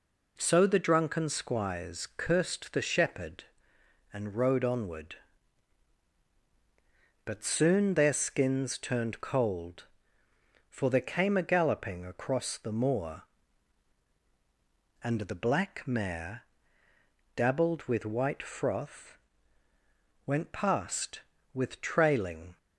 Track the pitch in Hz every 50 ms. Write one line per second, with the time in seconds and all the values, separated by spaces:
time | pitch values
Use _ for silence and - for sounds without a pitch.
0 | _ _ _ _ _ _ _ - - - 170 175 196 202 208 185 - - 165 160
1 | 160 151 - 160 160 151 - - - - 123 113 101 95 90 87 85 87 85 -
2 | - - _ - - - 165 180 165 - - - - - - 139 113 - - -
3 | 170 - - - 90 78 87 - - _ _ _ _ _ _ _ _ _ _ _
4 | _ _ - 104 104 104 98 113 127 131 135 131 123 123 123 123 107 90 82 78
5 | 78 - - - _ _ _ _ _ _ _ _ _ _ _ _ _ _ _ _
6 | _ _ _ _ _ _ _ _ _ _ _ _ _ _ _ _ _ _ _ _
7 | _ _ _ _ _ - 107 - - - - - 151 165 185 202 208 196 180 156
8 | 147 147 127 - - - - - 135 131 135 135 135 127 - - - - 131 120
9 | 117 113 101 - - - - 135 120 107 95 87 85 87 87 - - _ _ _
10 | _ _ _ _ _ _ _ _ _ _ _ _ _ _ - - 139 127 123 127
11 | - - - 180 185 202 202 196 170 - 180 180 165 143 113 - - 113 92 87
12 | 90 90 - - - - 135 123 - - - - - 117 107 110 123 139 135 104
13 | 85 80 80 95 - _ _ _ _ _ _ _ _ _ _ _ _ _ _ _
14 | _ _ _ _ _ _ _ _ _ _ _ _ _ _ _ _ _ _ _ _
15 | - 120 117 104 104 90 107 85 - 117 135 165 196 - _ - - 139 123 113
16 | 104 92 85 82 82 87 107 120 _ _ _ _ _ _ _ _ _ _ _ _
17 | _ _ _ _ _ _ _ - 120 123 131 156 165 170 170 151 - - 120 107
18 | - 107 107 120 131 143 160 - - - - - - 123 95 110 143 - - -
19 | - - - _ _ _ _ _ _ _ _ _ _ _ _ _ _ _ _ _
20 | _ _ _ _ _ - 139 151 - - - - - 202 180 113 98 101 - -
21 | - - - - - _ _ _ _ _ _ 127 131 - - _ - - - -
22 | 160 156 147 120 95 87 82 80 82 87 87 _ _ _ _